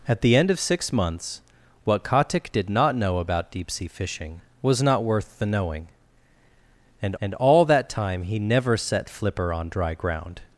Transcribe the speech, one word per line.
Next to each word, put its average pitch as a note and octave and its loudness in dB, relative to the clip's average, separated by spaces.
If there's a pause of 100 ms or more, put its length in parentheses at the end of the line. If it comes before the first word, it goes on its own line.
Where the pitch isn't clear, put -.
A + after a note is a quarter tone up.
At A#2 0
the A#2+ 6
end E3+ 4
of F3 0
six - -2
months E2+ -2 (420)
what G#2 2
Kotick - 0
did G2 -2
not C3 2
know F#2+ 0
about F2 -2
deep F#2 -8
sea - -8
fishing E2 -10 (200)
was C3 2
not C3+ 2
worth A2 0 (120)
the A2 -2
knowing. F2 -4 (1120)
And G2 -4
and G2 -4
all D3+ 6
that D3 2
time F#2 -4
he G#2+ -4
never A#2 2
set - -4
flipper F#2 -2
on E2 -4
dry E2 -2
ground. E2+ -6 (160)